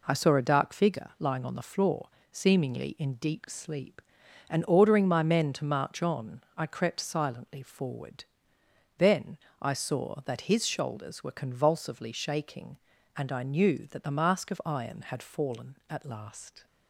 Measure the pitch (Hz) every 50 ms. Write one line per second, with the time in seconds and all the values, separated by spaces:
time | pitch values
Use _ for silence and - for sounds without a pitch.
0 | _ - 135 - - 170 147 135 120 156 147 143 - - - - 202 214 180 -
1 | - - - _ 156 143 131 127 127 127 123 127 - - - - 196 185 - 95
2 | - _ _ _ _ _ _ - - 190 190 185 156 131 120 - - - - -
3 | 156 135 127 117 - 156 156 - - - - - - - 156 143 127 - _ -
4 | _ _ _ _ _ - - - - _ 165 165 170 - 175 180 208 214 214 208
5 | 196 185 175 165 160 160 170 165 156 143 131 - 151 147 147 135 135 - - -
6 | 170 170 160 123 110 107 113 123 _ _ _ - 160 - - - 185 170 - -
7 | - - - 165 151 135 117 123 - _ - 139 127 - - - 135 127 120 113
8 | - - - - - _ _ _ _ _ _ _ _ _ _ _ _ _ _ -
9 | 175 202 208 135 - - 180 _ _ _ _ _ - 143 139 - - - 151 131
10 | 127 - - - 135 - 127 - - - 202 233 - - - - 143 127 120 -
11 | - 73 - - - 139 - - 143 131 123 123 147 151 165 156 - - 120 -
12 | 117 113 120 - - - 147 151 147 - - - - - 143 _ _ _ _ _
13 | _ _ _ - 139 131 139 127 127 135 139 160 202 202 139 - - 143 - -
14 | - - 143 147 160 175 190 180 - - 196 - - 165 151 131 117 110 - -
15 | 135 - 135 120 - - - - 147 135 120 113 127 131 135 _ _ _ 160 143
16 | - 139 117 107 104 104 - - - - _ - _ _ _ _ _